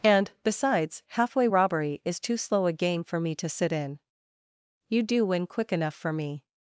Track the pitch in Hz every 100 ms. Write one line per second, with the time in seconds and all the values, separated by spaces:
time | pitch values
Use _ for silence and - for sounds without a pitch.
0 | 220 202 202 _ 220 - 269 202 160 -
1 | _ - 240 262 240 190 190 165 151 143
2 | 175 175 - 233 - 202 180 160 175 170
3 | 170 170 165 156 160 - 170 156 143 143
4 | _ _ _ _ _ _ _ _ _ 220
5 | 220 240 202 180 175 - 220 170 156 -
6 | 165 156 147 143 _ _